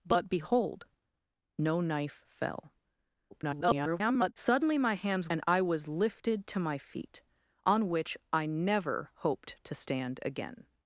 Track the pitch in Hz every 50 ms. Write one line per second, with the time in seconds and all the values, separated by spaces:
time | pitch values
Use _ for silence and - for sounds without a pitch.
0 | _ 170 156 175 170 - 185 170 151 - 240 247 208 160 - - - _ _ _
1 | _ _ _ _ _ _ _ _ _ _ _ - 151 156 160 175 175 165 156 147
2 | 147 147 - - _ _ _ _ - - - - - - _ _ _ _ _ _
3 | _ _ _ _ _ _ - _ - 147 143 147 143 - 143 143 143 156 165 170
4 | 208 226 254 262 190 - - - - - 240 269 320 311 311 285 262 233 208 180
5 | - 202 190 185 175 160 170 160 - - 180 185 185 175 165 156 151 156 151 165
6 | 208 226 - - - 226 226 208 196 - - 190 175 156 147 139 - - - -
7 | - _ - - _ _ _ _ _ _ _ _ _ - 202 220 220 180 170 160
8 | 160 - - - _ _ - 160 156 156 156 156 175 196 208 208 170 151 120 -
9 | 151 - _ _ - 156 - - - - - _ _ - 151 - - - 139 131
10 | 127 127 131 - - 143 135 127 101 65 - - - _ _ _ _